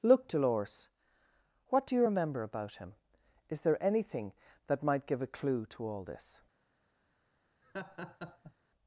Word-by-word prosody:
Look, 255 Hz, +2 st, +8 dB
Dolores. 120 Hz, -9 st, +1 dB, 0.8 s
What 265 Hz, 0 st, +4 dB
do 265 Hz, -, 0 dB
you 245 Hz, -1 st, +6 dB
remember 170 Hz, -, +3 dB
about 105 Hz, -1 st, -7 dB
him? 90 Hz, +4 st, -14 dB, 0.5 s
Is 155 Hz, -1 st, -5 dB
there 160 Hz, 0 st, +3 dB
anything 195 Hz, -, 0 dB, 0.3 s
that 140 Hz, -2 st, +1 dB
might 140 Hz, -2 st, +1 dB
give 140 Hz, -3 st, -1 dB
a 130 Hz, -, -2 dB
clue 125 Hz, -6 st, -2 dB
to 115 Hz, -, -8 dB
all 105 Hz, -3 st, -6 dB
this?" -, -, -5 dB
140 Hz, 130 wpm, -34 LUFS, -, 0.8 s, Look